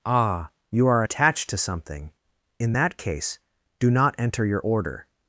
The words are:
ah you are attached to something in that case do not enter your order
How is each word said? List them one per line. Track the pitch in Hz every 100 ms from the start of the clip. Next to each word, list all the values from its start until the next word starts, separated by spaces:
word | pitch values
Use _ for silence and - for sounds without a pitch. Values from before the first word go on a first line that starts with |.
ah | 110 123 110 87 82 _ _
you | 113 127
are | 117
attached | 110 - 151 156 -
to | 98
something | - 85 - 73 76 _ _ _ _ _
in | 117
that | 120 175 -
case | - 76 - - _ _ _ _
do | 123
not | 123 139 -
enter | 117 -
your | 107 101
order | 107 110 80 64 - _